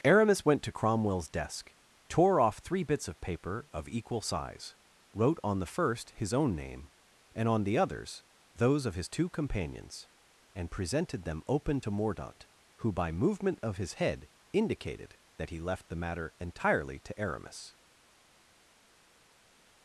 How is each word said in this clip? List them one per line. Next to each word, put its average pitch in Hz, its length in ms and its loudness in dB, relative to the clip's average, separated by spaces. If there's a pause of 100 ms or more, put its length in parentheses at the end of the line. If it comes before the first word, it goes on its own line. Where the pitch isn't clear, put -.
Aramis 202 400 8
went 147 200 6
to 107 80 -4
Cromwell's 107 580 2
desk, - 460 -6 (340)
tore 180 300 6
off 110 180 6
three 185 260 -2
bits 147 240 0
of 85 140 -10
paper 92 500 -6
of 76 160 -6
equal 110 340 -4
size, 69 540 -6 (380)
wrote 120 300 4
on 101 160 0
the 90 80 -2
first 127 460 -2
his 104 200 -2
own 127 220 2
name 67 340 -10 (460)
and 113 120 0
on 110 180 2
the 101 120 2
others 73 460 -4 (320)
those 131 320 2
of 90 80 -4
his 87 120 -4
two 175 220 -2
companions, 78 800 -6 (460)
and 87 160 -6
presented 113 520 -2
them 80 240 -6
open 139 340 0
to 117 120 -4
Mordaunt, 101 560 -4 (300)
who 110 160 -2
by 85 180 0
movement 135 500 0
of 107 160 -2
his 95 180 -6
head 82 340 -2 (240)
indicated 175 640 -2 (200)
that 80 120 -4
he 85 100 -8
left 90 300 -6
the 85 120 -4
matter 85 380 -6
entirely 87 640 -2
to - 180 -12
Aramis. 64 560 -6 (2000)